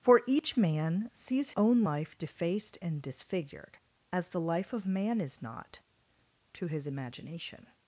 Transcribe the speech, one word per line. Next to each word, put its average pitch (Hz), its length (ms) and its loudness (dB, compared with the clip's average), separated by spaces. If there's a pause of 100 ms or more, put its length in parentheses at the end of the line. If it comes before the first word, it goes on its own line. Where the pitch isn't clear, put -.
For 247 240 8
each 277 320 2
man 170 540 2
sees - 440 -4
own 226 280 6
life 156 360 -2
defaced 175 640 -4
and 160 180 -4
disfigured, 139 800 -8 (340)
as 180 160 -2
the 180 120 -2
life 165 320 0
of 214 120 -4
man 196 360 0
is 139 200 -6
not, - 380 -12 (760)
to 180 120 -6
his 147 220 -4
imagination. 139 800 -10 (180)